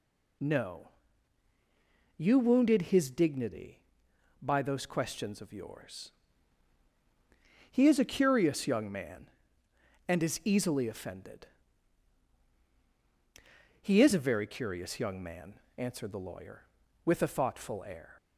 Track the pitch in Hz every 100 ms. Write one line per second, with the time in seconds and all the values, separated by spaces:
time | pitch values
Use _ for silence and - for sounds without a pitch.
0 | _ _ _ _ 143 147 98 85 90 _
1 | _ _ _ _ _ _ _ _ _ _
2 | _ - 165 269 233 247 233 220 165 190
3 | 139 131 165 135 113 85 90 - _ _
4 | _ _ _ _ 131 143 139 135 - -
5 | 127 - 107 104 98 101 85 - - -
6 | - _ _ _ _ _ _ _ _ _
7 | _ _ _ _ _ _ - - 285 294
8 | 247 - 269 254 165 127 - 117 104 98
9 | 80 - - _ _ _ _ _ _ _
10 | - 175 160 - 220 202 185 143 117 -
11 | - 95 101 107 - _ _ _ _ _
12 | _ _ _ _ _ _ _ _ _ _
13 | _ _ _ - - - _ _ - 196
14 | 285 190 131 107 107 - 117 90 90 -
15 | 113 95 90 85 85 110 _ - 123 -
16 | 107 101 92 90 87 107 _ _ _ _
17 | - 170 165 - 127 - - 104 104 85
18 | - - _